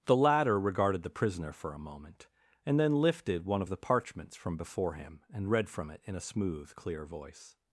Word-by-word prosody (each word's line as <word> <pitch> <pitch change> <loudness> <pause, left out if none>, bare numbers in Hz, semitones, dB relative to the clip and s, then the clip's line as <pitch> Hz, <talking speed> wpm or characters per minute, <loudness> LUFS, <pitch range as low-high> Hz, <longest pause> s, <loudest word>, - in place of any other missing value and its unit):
The 130 - +7
latter 150 -5 +6
regarded 100 -2 +2
the - - -7
prisoner 90 -10 -2
for 75 - -9
a 75 +1 -12
moment, 75 0 -16 0.4
and 145 +1 +4
then 150 -1 +5
lifted 155 - +2
one 100 0 +1
of 95 - -5
the 95 - -4
parchments - - -1
from 85 - -6
before 85 +1 -3
him 75 -2 -15
and 100 -1 -6
read 110 -3 +3
from 80 -4 -8
it 75 - -15
in 95 - -7
a 90 - -7
smooth, 85 -9 -4
clear 80 -3 -7
voice. - - -14
95 Hz, 210 wpm, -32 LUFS, 80-115 Hz, 0.4 s, The